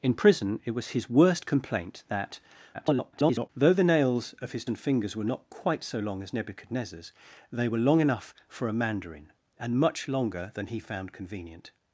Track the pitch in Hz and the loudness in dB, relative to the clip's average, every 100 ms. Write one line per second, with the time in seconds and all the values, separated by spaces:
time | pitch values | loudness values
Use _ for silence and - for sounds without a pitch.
0 | 131 117 208 175 98 110 - 113 - 123 | 2 6 6 6 0 -4 -4 -6 -4 -6
1 | - 120 180 175 - 143 - 107 87 - | 2 6 6 4 0 -2 0 -6 -6 -14
2 | _ 101 101 - _ - - - - 131 | _ -6 -6 -12 _ -20 -16 -6 0 0
3 | - - 151 113 - 127 147 185 180 160 | -2 0 2 2 -4 2 4 6 4 4
4 | 135 123 113 - 120 117 - 110 - 131 | 4 2 -4 -10 -8 -6 -6 -4 0 0
5 | 101 110 107 127 _ - 185 156 - 113 | 0 -4 -4 -4 _ -6 -4 -4 -4 -4
6 | 104 98 98 120 107 98 - 131 104 85 | -4 -6 -6 -6 -6 -10 -8 -8 -8 -12
7 | 82 _ - - _ 117 120 113 123 160 | -18 _ -20 -20 _ -4 -2 2 4 6
8 | 151 110 - - _ - 117 110 113 104 | 4 0 -6 -20 _ -6 -4 -2 -2 -2
9 | 87 76 76 _ _ _ 117 123 160 - | -8 -16 -18 _ _ _ -4 0 0 0
10 | - 135 117 90 92 - 98 113 - 101 | -4 -2 -2 -4 -8 -10 -8 -8 -8 -8
11 | 92 - 90 98 85 82 - _ _ | -8 -12 -12 -10 -12 -16 -20 _ _